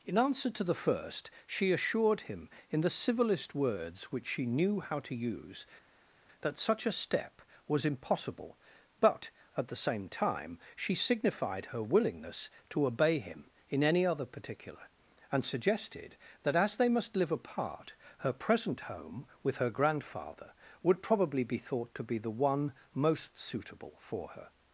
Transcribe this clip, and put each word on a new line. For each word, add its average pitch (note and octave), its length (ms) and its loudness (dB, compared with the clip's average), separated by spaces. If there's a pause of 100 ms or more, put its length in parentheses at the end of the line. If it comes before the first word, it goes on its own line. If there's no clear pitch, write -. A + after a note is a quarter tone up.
In F3 140 2
answer C4 320 2
to - 140 -4
the E3+ 120 2
first, - 540 -2 (160)
she - 260 0
assured G#3+ 500 2
him, E2+ 280 -10 (220)
in D#3 100 2
the E3+ 80 2
civilest A3+ 640 2
words F#2+ 520 -2
which B2 200 -6
she B2+ 220 -2
knew F3 320 2
how D3+ 220 -4
to - 120 -10
use, A2+ 540 -6 (720)
that D3 160 -2
such - 280 0
a A3 60 2
step - 500 -4 (280)
was D3 160 2
impossible; - 760 -2 (400)
but, - 320 4 (240)
at B2+ 140 -2
the A#2+ 120 -6
same G#2 280 0
time, E2 500 -2 (160)
she - 200 -2
signified C#3+ 720 0
her A2+ 160 -4
willingness G#2 680 0 (200)
to C#3+ 180 2
obey D3+ 320 4
him F2+ 320 -12 (160)
in C#3+ 160 2
any E3+ 200 4
other D3+ 220 0
particular, - 640 -12 (440)
and C3+ 140 2
suggested - 720 -2 (240)
that D3 140 2
as G3 220 4
they B3 120 4
must A#3 260 0
live E3+ 160 2
apart, - 640 -4 (260)
her B2+ 140 0
present G#3+ 480 0
home F2 460 -10 (160)
with C3+ 140 0
her B2 120 2
grandfather B2 840 -2 (260)
would F3+ 220 4
probably D3 400 2
be A#2 160 -2
thought A#2+ 340 -4
to - 80 -6
be A2+ 160 -2
the G#2+ 160 -4
one C#3 400 2 (180)
most D3+ 460 0
suitable - 640 -10
for F2+ 300 -8
her. - 200 -16 (240)